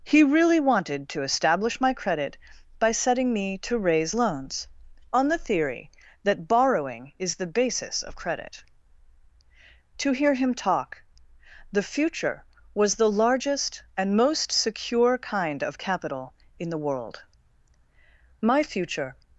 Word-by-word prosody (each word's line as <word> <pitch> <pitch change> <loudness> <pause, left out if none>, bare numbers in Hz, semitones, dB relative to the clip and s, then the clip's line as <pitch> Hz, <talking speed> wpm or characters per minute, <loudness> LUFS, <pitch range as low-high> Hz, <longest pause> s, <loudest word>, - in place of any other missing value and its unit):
He 300 0 +7
really 325 +3 +5
wanted 170 - +1
to 150 - -5
establish 170 - +1
my 260 0 +3
credit 170 - -3 0.4
by 225 0 +4
setting 250 +2 +2
me 195 -3 -3
to 240 +5 -2
raise 165 -3 +1
loans, 155 - -2 0.5
on 255 +4 +3
the 335 +2 +2
theory 335 - -3 0.3
that 200 -5 0
borrowing 145 - +2
is 180 -2 -2
the 185 -3 -7
basis 245 +3 0
of - - -14
credit. - - -7 1.3
To 280 -2 +1
hear 290 +2 +3
him 255 -1 +1
talk, 255 - -2 0.7
the 205 -1 +2
future 310 - -2 0.3
was 205 -1 +3
the 220 -1 +4
largest 255 +6 +1
and 195 +2 0
most 270 +7 +3
secure 240 +2 +2
kind 175 - -4
of 145 - -4
capital 155 -9 -5 0.2
in 170 -1 -7
the 160 -2 -4
world. 130 -7 -5 1.2
My 250 +7 +4
future 175 - -5
215 Hz, 135 wpm, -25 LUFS, 165-255 Hz, 1.3 s, He